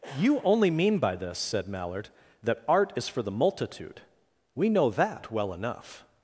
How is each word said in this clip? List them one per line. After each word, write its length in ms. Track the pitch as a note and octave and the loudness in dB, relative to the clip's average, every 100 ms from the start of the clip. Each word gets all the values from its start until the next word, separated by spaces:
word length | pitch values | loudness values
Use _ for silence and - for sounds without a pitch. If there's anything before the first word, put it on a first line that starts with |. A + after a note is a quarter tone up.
| - C3+ | -8 0
"You 240 | A3+ D4 | 2 4
only 280 | F#3 A3+ G3 | 4 4 4
mean 280 | D#3+ G3 G#3 | 4 2 2
by 160 | A2 | 0
this," 240 | F2+ F2+ F2+ | 0 -6 -6
said 280 | - G#2 F#2 | -2 -2 -2
Mallard, 420 | F#2+ F2 F#2 - _ _ _ | -6 -6 -6 -10 _ _ _
"that 200 | A2 A2+ - | -2 -2 2
art 260 | F3+ G3 - | 2 2 -2
is 120 | - | -4
for 140 | - | -4
the 100 | G2+ | -4
multitude. 720 | G2+ F3 - A2+ - D#2 - - _ _ _ _ - | 2 0 0 -8 -8 -14 -16 -20 _ _ _ _ -2
We 140 | G#3 | 2
know 200 | G#3 C3+ | 4 4
that 420 | G2+ G#3 C#3 - | 4 0 0 -6
well 220 | A2 G2+ | -2 -2
enough." 520 | F2 A2+ - - - - _ | -4 -6 -6 -14 -20 -20 _